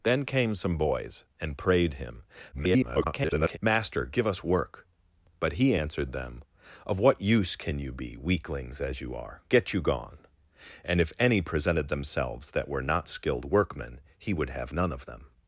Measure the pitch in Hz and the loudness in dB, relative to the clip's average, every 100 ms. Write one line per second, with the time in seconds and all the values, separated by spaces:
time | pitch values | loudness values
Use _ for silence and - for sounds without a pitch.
0 | 113 131 135 131 117 104 95 80 78 64 | 2 2 2 0 2 0 0 2 2 0
1 | 53 - _ _ 80 71 92 90 87 67 | -4 -12 _ _ -8 -2 4 4 4 -2
2 | 60 57 - - - 65 85 127 - - | -12 -12 -20 -20 -14 -2 4 4 4 0
3 | - 101 139 76 - - 107 110 110 - | 0 -2 -2 2 0 2 2 2 0 -2
4 | 62 123 110 - 78 87 - - _ _ | -2 0 0 -2 2 0 0 -12 _ _
5 | _ _ _ _ 80 76 135 95 76 - | _ _ _ _ -4 2 4 4 0 -4
6 | 69 65 64 60 - _ - - - 95 | -4 -4 -8 -12 -18 _ -20 -16 -4 4
7 | 120 - 98 113 92 - - 71 67 64 | 4 4 4 4 4 -2 -4 -4 -6 -8
8 | 62 58 73 90 - 71 62 - 67 65 | -10 -6 0 0 -2 -8 -8 -6 -6 -6
9 | 62 60 52 - _ 123 - 156 78 65 | -8 -8 -10 -16 _ 2 4 0 0 -2
10 | 60 80 - _ _ _ - - - 87 | -6 -18 -20 _ _ _ -20 -14 0 2
11 | 82 - 123 107 82 78 87 80 71 71 | 2 2 4 4 2 0 2 0 0 -2
12 | 69 - 62 58 - - 69 69 67 82 | 0 0 -2 -6 -4 -4 -2 -4 0 0
13 | - - - 62 67 98 - 67 58 60 | -2 -4 -2 -2 2 2 2 -4 -10 -12
14 | - _ - 87 69 69 62 80 90 65 | -20 _ -4 -2 -2 -4 -4 -2 -2 -2
15 | - 57 - _ | -10 -18 -20 _